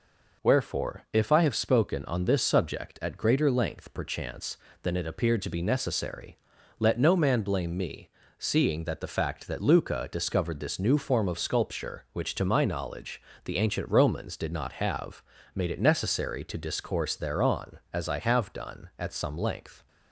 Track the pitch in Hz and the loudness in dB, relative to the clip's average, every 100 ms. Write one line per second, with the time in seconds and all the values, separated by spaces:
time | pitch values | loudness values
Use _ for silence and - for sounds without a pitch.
0 | _ _ _ _ 113 139 - 71 65 - | _ _ _ _ 4 4 4 -4 -4 -6
1 | _ 110 110 156 160 - - 123 104 71 | _ 0 4 4 4 0 2 4 4 -2
2 | - 87 90 147 - 139 80 - - - | -2 -2 2 2 4 2 2 -6 -8 -6
3 | 85 - 107 135 147 127 90 - - - | -6 0 2 4 2 2 0 -4 -10 -8
4 | 76 - 65 60 - - - - 90 90 | -6 -4 -4 -6 -10 -12 -18 -6 -2 -2
5 | 80 - 117 117 87 82 90 127 - - | -2 0 0 2 -2 -2 0 0 -2 -4
6 | - - - - _ _ _ _ 107 - | -6 -8 -14 -18 _ _ _ _ 2 4
7 | 147 185 147 123 101 98 85 87 85 - | 4 4 4 2 2 0 0 -2 -4 -6
8 | - _ _ _ - 156 117 78 80 80 | -16 _ _ _ -2 0 2 0 -4 -4
9 | 92 - 76 - - 76 104 165 - 64 | -4 -2 -2 -4 -6 -2 4 4 4 -4
10 | - 85 - 101 82 76 71 - 98 143 | -4 -4 0 0 0 -4 -6 0 2 2
11 | - 123 98 85 - 123 107 - 55 50 | 2 2 2 -2 0 0 0 -4 -8 -10
12 | _ 87 82 - 95 120 131 76 67 - | _ -6 -6 0 2 2 2 0 -4 -8
13 | 55 - - - - 80 107 - 76 110 | -12 -14 -18 -14 -4 0 0 0 2 4
14 | 139 69 53 - 80 80 65 - 101 73 | 4 2 -6 -6 -4 -2 -4 -4 -2 -2
15 | 50 - _ - - 101 85 69 120 160 | -6 -14 _ -20 -10 -4 -2 2 2 2
16 | - - 67 62 82 82 78 - - 90 | -2 -2 -4 -6 -6 -6 -6 -6 -2 -2
17 | 78 - 76 78 127 78 50 - _ 87 | -2 -2 -2 0 0 0 -6 -18 _ -6
18 | 82 76 113 123 107 - 55 50 87 - | -4 -2 2 2 0 -8 -10 -12 -16 -8
19 | 85 - 78 76 107 58 - - _ _ | -8 -4 -6 -2 -2 -4 -12 -20 _ _
20 | _ | _